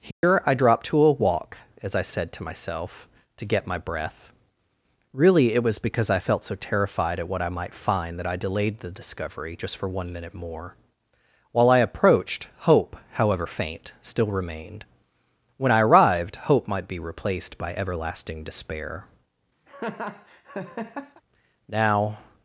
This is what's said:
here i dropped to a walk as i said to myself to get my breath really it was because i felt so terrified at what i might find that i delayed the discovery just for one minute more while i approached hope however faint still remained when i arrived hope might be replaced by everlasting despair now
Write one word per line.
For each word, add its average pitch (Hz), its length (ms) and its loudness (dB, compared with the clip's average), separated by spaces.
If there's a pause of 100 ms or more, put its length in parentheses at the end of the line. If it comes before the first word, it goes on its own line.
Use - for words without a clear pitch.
here - 440 0
i 135 80 4
dropped 120 320 4
to 156 120 2
a 151 120 8
walk 98 480 0 (240)
as 101 100 -6
i 95 80 0
said 85 300 -4
to - 120 -12
myself 82 640 -8 (300)
to - 80 -10
get 101 220 -2
my 90 100 -4
breath 82 540 -8 (840)
really 143 400 6
it 120 80 2
was 113 160 0
because 113 320 -2
i 98 80 4
felt 92 300 0
so 98 100 -6
terrified 92 640 -2
at 85 80 -6
what 92 160 -4
i 85 60 -2
might 87 260 -8
find 85 420 -2
that 87 100 -6
i 90 100 -4
delayed 104 420 -2
the 87 140 -12
discovery 80 640 -8
just - 200 -8
for 95 140 -6
one 92 240 -6
minute 85 220 -12
more 85 400 -10 (760)
while 120 200 6
i 127 80 8
approached - 680 2 (120)
hope 120 380 4 (160)
however 95 340 2
faint - 460 -8 (100)
still - 240 0
remained 90 580 -6 (720)
when 131 140 2
i 113 100 6
arrived 110 600 4
hope 135 240 2
might 95 200 -4
be 90 120 -8
replaced 87 580 -6
by 85 160 -6
everlasting 82 680 -6
despair 78 640 -8 (2500)
now 107 500 0 (280)